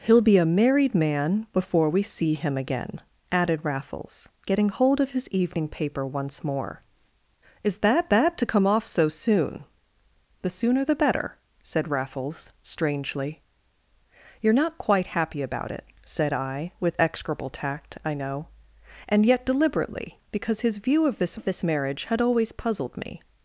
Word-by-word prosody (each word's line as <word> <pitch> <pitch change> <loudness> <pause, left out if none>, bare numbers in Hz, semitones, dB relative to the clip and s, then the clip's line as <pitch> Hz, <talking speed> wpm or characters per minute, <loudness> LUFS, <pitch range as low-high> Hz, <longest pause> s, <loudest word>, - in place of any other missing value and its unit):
He'll 230 +1 +7
be 215 -3 +7
a 170 -3 +4
married 250 +8 +4
man 155 +6 +1
before 175 -3 +2
we 180 +6 +2
see 165 -7 0
him 145 -3 -2
again," 135 -1 -5 0.3
added 175 -3 +2
Raffles, 145 -2 -6 0.2
getting 205 +1 +3
hold 260 +7 +3
of 275 -1 +1
his 255 -1 -3
evening 180 -4 -1
paper 145 -3 -4
once 140 +1 -5
more. 140 -3 -4 0.8
"Is 205 -1 0
that 260 +13 +3
that 340 0 +4
to 240 - 0
come 205 -3 +3
off 215 +2 +3
so 160 -3 +3
soon?" 170 - 0 0.8
"The 185 - -1
sooner 240 +8 +1
the 305 +1 +2
better," 295 0 0 0.2
said 160 0 -2
Raffles, 135 +2 -4
strangely. 145 -1 -3 1.0
"You're 220 0 +5
not 315 +6 +2
quite 195 - +1
happy 160 -3 -1
about 135 - -5
it," - - -9 0.2
said 150 -1 -1
I, 140 +5 -4
with 170 -2 -1
execrable 155 -4 0
tact, 140 +3 -7
I 155 - -2
know, 140 +1 -6 0.6
and 210 0 +4
yet 250 +1 +4
deliberately, 285 +3 0
because 215 +1 -2
his 230 -4 0
view 295 +8 +3
of 265 - -1
this 180 +4 -1
of 225 - -12
this 190 -1 -3
marriage 140 -5 -1
had 230 +1 0
always 240 -2 +2
puzzled 195 - -4
me. - - -9
180 Hz, 160 wpm, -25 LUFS, 150-230 Hz, 1.0 s, He'll